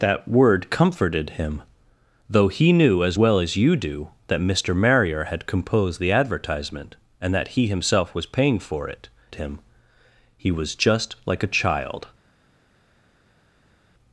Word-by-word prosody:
That 100 -2 0
word 110 -6 +4
comforted 90 - 0
him. 75 -3 -6 0.7
Though 105 -2 +4
he 155 - +3
knew 140 - +4
as 90 +3 -1
well 110 -3 +4
as 85 +1 -3
you 140 - +4
do 75 - -6 0.2
that - - -1
Mister 90 0 0
Marrier 90 -7 +2
had - - -8
composed 95 -1 -2
the 90 +1 0
advertisement, 80 - -3 0.3
and 90 +1 -3
that 95 - -3
he 125 - +3
himself 95 -1 0
was 85 -1 -4
paying 130 0 0
for - - -7
it, - - -14 0.2
him. 75 -1 -11 0.8
He 95 - -2
was 80 -3 -5
just 110 -1 +1
like - - -3
a - - -4
child. - - -2
95 Hz, 145 wpm, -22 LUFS, 85-115 Hz, 0.8 s, word